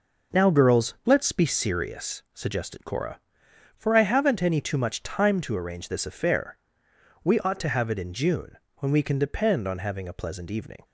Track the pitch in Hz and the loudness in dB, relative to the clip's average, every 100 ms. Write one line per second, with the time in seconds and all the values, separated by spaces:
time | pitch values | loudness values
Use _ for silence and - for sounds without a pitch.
0 | _ _ _ 180 190 147 127 120 113 - | _ _ _ 2 6 6 6 6 2 -4
1 | - 185 - - 170 - 110 87 57 55 | 2 2 2 0 0 0 -2 -2 -4 -8
2 | - - _ - - 95 - - - - | -12 -12 _ -8 -6 -6 -8 -14 -8 -6
3 | 55 - _ _ _ _ _ _ 220 226 | -6 -12 _ _ _ _ _ _ 2 4
4 | 190 247 285 220 175 160 - 139 117 - | 4 2 2 2 2 0 0 -2 -2 -4
5 | - - 208 196 - 101 87 87 - 90 | -8 0 2 2 -2 -4 -4 -8 -6 -6
6 | 92 - 170 117 - - _ _ _ _ | -6 -4 0 0 -4 -16 _ _ _ _
7 | _ _ 165 226 190 190 151 131 113 101 | _ _ 0 2 0 -2 -2 -2 -2 -2
8 | 90 98 160 131 - - _ _ 139 151 | -4 -2 -2 -2 -6 -18 _ _ 0 0
9 | - 139 139 - 220 170 95 92 101 98 | 2 -2 -2 0 0 0 -2 -4 -6 -6
10 | 90 - 85 92 87 107 - - _ | -8 -8 -8 -8 -6 -6 -8 -18 _